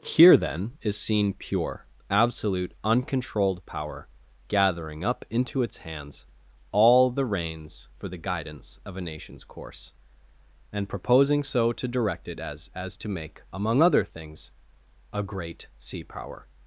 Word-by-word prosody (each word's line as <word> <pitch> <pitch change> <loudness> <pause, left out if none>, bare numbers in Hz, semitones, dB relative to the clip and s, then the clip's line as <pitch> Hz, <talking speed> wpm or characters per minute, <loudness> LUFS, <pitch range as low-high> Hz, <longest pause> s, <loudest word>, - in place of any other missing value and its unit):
Here, 170 +3 +10
then, 95 +8 -1
is 105 -1 -1
seen 105 -3 +2
pure, - - -4 0.2
absolute, 100 -4 +2
uncontrolled 110 -6 +1
power 75 0 -7 0.4
gathering 85 -5 +1
up 125 +3 -1
into 125 +3 0
its 120 - -2
hands 75 -3 -10 0.5
all 120 +4 +7
the 135 +2 -1
reins 80 -7 -5
for 100 - -7
the 90 0 -8
guidance 80 -5 -6
of 100 -2 -9
a 95 - -5
nation's 80 -3 -9
course, - - -11 0.8
and 100 -1 -3
proposing 140 +8 +4
so 120 -3 +2
to 125 - -4
direct 120 -3 -2
it - - -7
as - - -7
as - - -5
to - - -5
make, 80 -6 -7
among 110 - +2
other 175 -2 +6
things, 80 -1 -11 0.6
a 105 - -2
great 95 -5 -8
sea - - -5
power. - - -11
100 Hz, 145 wpm, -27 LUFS, 85-120 Hz, 0.8 s, Here